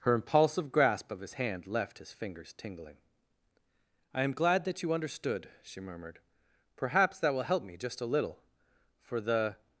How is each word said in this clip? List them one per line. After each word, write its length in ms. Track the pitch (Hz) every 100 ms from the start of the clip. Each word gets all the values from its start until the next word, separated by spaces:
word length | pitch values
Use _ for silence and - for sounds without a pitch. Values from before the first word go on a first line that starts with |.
Her 140 | 123
impulsive 560 | 120 - 151 156 185 147
grasp 400 | 147 135 104 -
of 80 | 95
his 140 | 95
hand 340 | - 120 92 90
left 320 | 113 101 -
his 120 | -
fingers 420 | - 104 82 80
tingling. 480 | - 107 85 78 71 _ _ _ _ _ _ _ _ _ _ _
"I 80 | 131
am 100 | 139
glad 320 | 135 170 185
that 160 | 180 180
you 120 | 165
understood," 580 | 160 156 - 139 101 78 -
she 180 | - -
murmured. 400 | 95 85 82 85 _ _ _ _ _
"Perhaps 440 | - 131 160 185 -
that 160 | 151
will 80 | 131
help 180 | 120 180
me 160 | 101 90
just 240 | 123 -
a 60 | 117
little. 320 | 147 98 - _ _ _ _ _ _
For 220 | _ 120
the 360 | 107 113 110 101 _ _